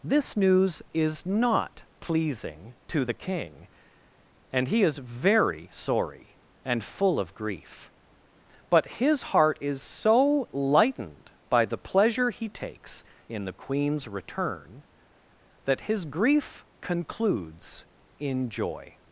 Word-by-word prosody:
This 290 +1 +1
news 190 -4 +4
is 155 +1 -1
not 225 +4 +1 0.2
pleasing 125 - -3
to 145 -5 0
the 120 -1 -2
King, 170 - -7 0.9
and 130 0 +1
he 225 -1 +3
is 150 -6 +3
very 125 - +2
sorry - - -3 0.2
and 120 -4 -1
full 195 -3 +1
of 95 0 -5
grief; 110 -6 -8 0.8
but - - +3
his 295 -1 +1
heart 155 0 +5
is 140 -1 -4
so 265 +4 +3
lightened 145 - +1 0.2
by - - +5
the - - -5
pleasure 230 +5 +3
he 225 +2 -7
takes 210 - -10 0.2
in 105 -3 -6
the 95 -1 -8
Queen's 145 +2 -2
return, 100 -4 -6 0.8
that 135 +8 -1
his 215 -5 0
grief 230 - +1 0.2
concludes 170 - -3 0.3
in 130 -4 -2
joy. - - -6
155 Hz, 120 wpm, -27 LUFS, -, 0.9 s, heart